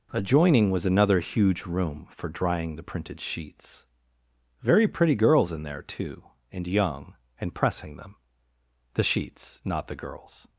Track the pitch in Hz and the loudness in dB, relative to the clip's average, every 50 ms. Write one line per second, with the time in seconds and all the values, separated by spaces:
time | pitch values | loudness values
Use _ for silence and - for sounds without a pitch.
0 | _ _ - 113 101 101 123 151 170 185 156 117 107 98 95 90 90 95 92 101 | _ _ -4 -4 0 4 4 6 6 6 6 6 4 4 2 0 2 2 4 4
1 | 104 98 98 90 82 - - 113 101 95 92 - - 90 85 90 90 80 73 76 | 4 4 4 2 0 -2 0 4 4 4 2 0 -4 -4 -2 -2 -2 -2 -4 -8
2 | - - - - - 82 80 - 92 87 87 85 82 82 78 78 - - - 87 | -14 -18 -14 -10 -10 -10 -4 -2 -2 0 0 -2 -4 -6 -6 -10 -12 -8 -8 -8
3 | 78 - 76 - - - - 87 78 73 - _ - - - - _ _ _ _ | -8 -8 -12 -12 -10 -10 -10 -10 -10 -12 -14 _ -20 -18 -18 -20 _ _ _ _
4 | _ _ _ _ _ _ _ _ _ _ _ _ - 113 151 214 226 - - - | _ _ _ _ _ _ _ _ _ _ _ _ 2 4 4 4 4 2 2 2
5 | 170 165 139 101 110 123 156 143 98 87 85 78 78 76 73 67 - - - - | 2 2 4 4 4 6 6 4 4 2 -2 -8 -6 -8 -8 -10 -10 -12 -8 -6
6 | 101 76 71 82 _ - _ _ _ _ - 92 87 87 92 104 98 85 69 69 | -6 -6 -8 -12 _ -20 _ _ _ _ -8 -8 -4 0 0 2 2 0 -2 -6
7 | 76 87 - _ _ _ _ _ 104 87 - - - 123 - - - 78 73 - | -12 -16 -20 _ _ _ _ _ -8 -8 -2 0 0 0 0 -4 -12 -12 -14 -14
8 | - 98 - _ _ _ _ _ _ _ _ _ _ _ _ _ _ _ _ - | -16 -18 -20 _ _ _ _ _ _ _ _ _ _ _ _ _ _ _ _ -2
9 | 107 - - 104 73 - _ - - - - - _ 101 85 78 - - 90 - | 0 0 0 -2 -4 -4 _ -16 -16 -16 -18 -10 _ -4 -4 -4 -6 -8 -12 -10
10 | - 71 - - - - - - - _ _ | -10 -12 -12 -14 -18 -20 -20 -20 -20 _ _